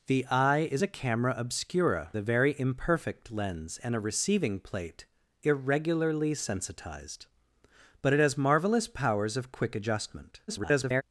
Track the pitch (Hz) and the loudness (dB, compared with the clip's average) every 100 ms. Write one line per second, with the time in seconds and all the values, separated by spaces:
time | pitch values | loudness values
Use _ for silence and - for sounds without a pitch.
0 | - 135 127 127 135 147 160 139 196 - | 2 0 2 2 4 4 2 0 -2 -2
1 | 127 117 123 120 120 - - 180 170 87 | -2 0 0 -2 -4 -6 -2 2 2 0
2 | 76 107 104 120 139 143 131 131 - 165 | -2 -4 0 4 2 2 -2 -2 0 0
3 | - - - 107 101 85 80 - 120 120 | 0 -8 -8 -4 -4 -4 -8 -8 -4 -2
4 | 107 - - 202 139 98 - 98 85 - | -2 -2 0 2 0 -4 -6 -8 -8 -14
5 | - _ _ _ 151 143 131 143 156 165 | -20 _ _ _ 0 2 2 0 0 0
6 | 160 156 151 147 - 98 - 90 - 71 | 0 0 0 -2 -4 -4 -6 -10 -12 -12
7 | 71 - - _ _ _ _ - - _ | -14 -16 -18 _ _ _ _ -20 -20 _
8 | 135 143 151 131 135 156 190 233 226 - | 2 6 4 4 4 4 4 0 0 -2
9 | 131 104 107 123 127 - 113 110 104 107 | 0 2 0 -2 -6 -4 -4 -2 -2 -2
10 | - 73 - - - 98 104 143 123 131 | -4 -12 -18 -16 -12 -6 0 2 2 -2
11 | - | 0